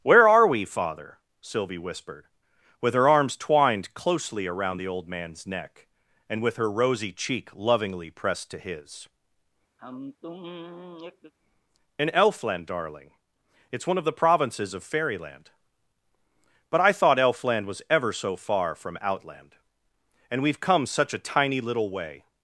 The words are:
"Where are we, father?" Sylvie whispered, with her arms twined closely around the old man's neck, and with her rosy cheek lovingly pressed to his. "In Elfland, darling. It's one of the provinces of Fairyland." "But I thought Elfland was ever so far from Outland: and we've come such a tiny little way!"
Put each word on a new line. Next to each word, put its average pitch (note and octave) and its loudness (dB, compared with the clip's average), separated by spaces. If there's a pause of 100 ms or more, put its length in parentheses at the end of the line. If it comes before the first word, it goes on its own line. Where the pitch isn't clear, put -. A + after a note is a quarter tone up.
"Where A3 10
are A3 8
we, A2+ 2
father?" D#2+ -6 (220)
Sylvie F#2+ -6
whispered, E2 -12 (540)
with A#2+ 0
her B2+ 6
arms D3 4
twined C3+ 2
closely A#2 -4
around F#2 -4
the F#2 -8
old F2+ -8
man's E2+ -10
neck, F2+ -12 (400)
and A2 -4
with A2+ 0
her A2 -2
rosy A2 -2
cheek - -8
lovingly G2 -2
pressed - -6
to F2+ -12
his. D#2 -14 (3000)
"In D3+ 0
Elfland, A2+ 0
darling. D#2 -8 (600)
It's B2+ -6
one F#3 0
of D#3+ -6
the D#3 0
provinces C#3+ 2
of F#2 -12
Fairyland." E2+ -8 (1200)
"But E3 2
I G3 6
thought D3 4
Elfland A#2+ 2
was G2 -10
ever B2+ 2
so F#2+ -4
far F2+ -2
from F2+ -12
Outland: D#2+ -8 (720)
and B2+ -4
we've D3 -2
come F3 2
such - -2
a - -10
tiny C#3 0
little A2+ -2
way!" D#2+ -10 (180)